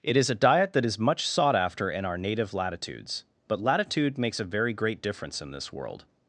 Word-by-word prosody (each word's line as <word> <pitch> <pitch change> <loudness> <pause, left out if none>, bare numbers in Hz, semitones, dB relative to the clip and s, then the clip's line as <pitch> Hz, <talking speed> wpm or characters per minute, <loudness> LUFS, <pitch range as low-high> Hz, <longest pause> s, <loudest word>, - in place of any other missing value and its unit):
It 120 - +2
is 130 -2 +5
a - - 0
diet 190 - +5
that 140 - +3
is 110 -3 0
much 150 +9 +2
sought 145 -1 +4
after 95 +1 0
in 95 - -4
our 90 -2 -3
native 100 +2 -3
latitudes, 95 -2 -5 0.3
but - - -1
latitude 150 -9 +1
makes 120 -3 -1
a - - -3
very 105 +6 0
great 110 0 -2
difference 100 0 -5
in 70 - -12
this 70 -1 -9
world. - - -10
110 Hz, 220 wpm, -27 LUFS, 95-135 Hz, 0.3 s, is